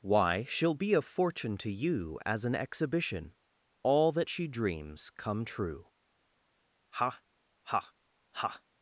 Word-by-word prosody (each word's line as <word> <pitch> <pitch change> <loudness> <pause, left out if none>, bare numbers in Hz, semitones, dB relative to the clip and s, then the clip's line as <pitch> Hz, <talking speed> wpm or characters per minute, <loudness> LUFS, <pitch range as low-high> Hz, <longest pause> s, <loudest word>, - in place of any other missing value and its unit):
Why, 100 0 +4
she'll 165 +4 +3
be 195 +7 0
a - - +7
fortune 160 - -1
to 105 - -4
you 100 - -2
as 105 0 0
an 120 +1 +1
exhibition. 145 - -1 0.5
All 150 +5 +7
that 170 +1 0
she 175 -2 -1
dreams 85 - -3
come 110 +1 -3
true. 100 -7 -5 1.0
Ha, - - 0 0.4
ha, - - -1 0.4
ha! - - -4
115 Hz, 130 wpm, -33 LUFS, 100-160 Hz, 1.0 s, a